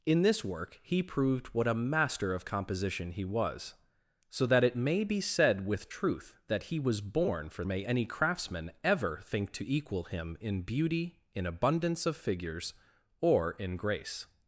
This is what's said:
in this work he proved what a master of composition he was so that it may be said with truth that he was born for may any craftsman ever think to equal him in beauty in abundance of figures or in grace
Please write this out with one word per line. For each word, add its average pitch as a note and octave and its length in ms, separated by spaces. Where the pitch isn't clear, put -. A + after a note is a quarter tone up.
in E3 180
this G#3+ 200
work F2 400
he F3+ 200
proved C3+ 440
what A#2 200
a A#2 80
master B2 580
of F2+ 120
composition F#2 640
he F#2+ 140
was F#2+ 500
so - 160
that B2 180
it B2 120
may D3 280
be G#3 180
said A2 440
with G2+ 240
truth - 500
that G#2 180
he E3 140
was A#2+ 220
born G2 480
for G#2+ 160
may F#2+ 200
any B2 200
craftsman F#2 680
ever A#2+ 380
think G2+ 320
to G#2 180
equal A#2 340
him E2 360
in G2+ 220
beauty E3 600
in F2+ 100
abundance D#3 600
of D#3 100
figures F2 560
or G2 320
in F2+ 240
grace - 500